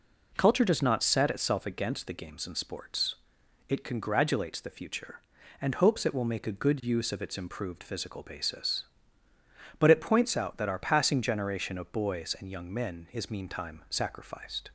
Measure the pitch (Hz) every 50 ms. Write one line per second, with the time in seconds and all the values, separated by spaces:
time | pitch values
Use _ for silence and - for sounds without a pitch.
0 | _ _ _ _ _ _ - - - 202 220 - 240 190 165 - 143 127 113 104
1 | - - - 135 139 139 117 - - - 110 95 - 101 92 - 101 104 - -
2 | - - 87 - 82 78 76 78 - 92 82 - - - 90 69 - - - -
3 | - - - _ _ _ _ _ _ _ _ _ _ - 139 135 - - 127 113
4 | 101 107 104 113 151 151 147 110 90 82 - - - - - - 90 80 - -
5 | - - - - _ _ _ _ - - - - - 139 127 - 180 208 214 -
6 | - 156 - 131 120 117 113 110 - 110 104 - - 143 151 135 120 120 120 117
7 | 113 - 107 95 101 - - 101 92 85 - - 104 92 87 - - - 101 87
8 | - 90 - - 76 - 73 71 - - - - - - - - - _ _ _
9 | _ _ _ _ _ _ _ _ _ _ _ - - - - - 160 156 160 156
10 | - - 220 233 240 - - 120 101 92 - - 107 101 95 92 - - 156 151
11 | - - 151 131 113 - 113 104 101 98 98 104 - - 98 90 87 - - 110
12 | 107 101 92 85 82 - - - 101 95 95 87 87 90 98 117 123 98 85 85
13 | 85 - - 117 107 - 113 98 95 92 - - 85 82 78 80 - - - -
14 | 113 - - - - - - - - - - - - -